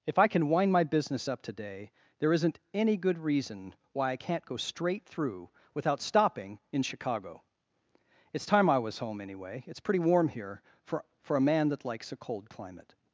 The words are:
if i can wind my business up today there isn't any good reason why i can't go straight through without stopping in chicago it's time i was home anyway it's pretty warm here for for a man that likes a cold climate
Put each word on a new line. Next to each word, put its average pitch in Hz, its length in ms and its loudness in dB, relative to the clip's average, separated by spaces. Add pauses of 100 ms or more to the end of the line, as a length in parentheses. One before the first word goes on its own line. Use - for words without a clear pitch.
if 151 100 0
i 202 100 8
can 160 220 2
wind 190 220 4
my 180 120 4
business 143 460 -2
up 127 140 -6
today 101 500 -10 (280)
there 156 140 2
isn't 160 260 0 (140)
any 214 240 2
good 175 200 0
reason 127 560 -4 (200)
why 131 180 -2
i 127 60 -6
can't 170 260 -4
go 127 140 -8
straight 175 480 -4
through 101 420 -6 (240)
without 147 300 -2
stopping 107 560 2 (120)
in 135 120 0
chicago 98 640 -6 (880)
it's - 100 -6
time 202 240 6
i 139 100 4
was 110 200 -4
home 107 240 -8
anyway 98 440 -12
it's - 140 -14
pretty 190 200 0
warm 170 300 4
here 101 320 -10 (200)
for - 220 -6 (160)
for - 160 -2
a 135 100 4
man 151 220 4
that 143 160 -4
likes 117 280 -8
a 139 40 -8
cold 107 320 -8
climate 92 460 -16 (200)